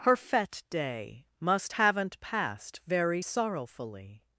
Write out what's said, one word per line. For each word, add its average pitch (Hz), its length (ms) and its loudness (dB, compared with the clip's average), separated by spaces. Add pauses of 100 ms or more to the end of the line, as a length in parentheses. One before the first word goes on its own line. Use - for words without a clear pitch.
Her 254 140 6
fete - 540 -2
day 120 560 -6 (160)
must 185 320 2
haven't 202 500 2
passed 135 640 -6
very 175 380 2
sorrowfully. 120 1040 -6 (140)